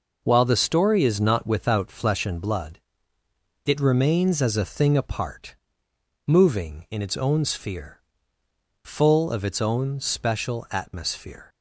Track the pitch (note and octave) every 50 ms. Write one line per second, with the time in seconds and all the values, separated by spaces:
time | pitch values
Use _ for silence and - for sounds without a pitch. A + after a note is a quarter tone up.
0 | _ _ _ _ _ A2+ A#2+ A#2+ B2+ A#2+ A#2+ - - - - E3 F#3+ G#3+ A3 G3+
1 | D3 A#2+ G#2+ G2+ G#2 G#2+ A2+ A#2 - A2+ A2 G2+ - - A2+ G#2 F#2 - - -
2 | - A2 G2 - - G#2 F2 E2+ F2 G#2 A2 F#2+ D#2+ D2+ E2 _ _ _ _ _
3 | _ _ _ _ _ _ _ _ _ _ _ _ _ - C#3+ D3 C#3+ C3+ B2+ B2+
4 | C3+ D3 E3 F3 F3+ F#3 F3+ C#3+ C#3 A#2 G2+ G#2+ F#2 - - - D3 C#3+ D3 C#3
5 | - - - - F#2+ E2 - - - - - _ _ _ _ _ _ _ _ _
6 | _ _ _ _ _ - D3+ F3+ F#3+ E3+ A#2 G2+ E2+ D#2 D2 D#2 E2 _ A2 G#2
7 | G#2 G2 - - C3 C3+ D3+ D#3 D3+ - - - - G#2+ F#2 E2+ D2 D2+ - _
8 | _ _ _ _ _ _ _ _ _ _ _ _ _ _ _ _ _ - - -
9 | D3 D3+ D#3 D#3 E3 E3 A#2+ G#2 F#2+ G2+ - - A2 G#2+ A#2 B2 C3+ C3+ C#3 C#3
10 | - - - - - A2+ A2 - - - A#2+ A#2 - - - F#2 - - - E2+
11 | D#2 - - - - F2+ - - - - _ _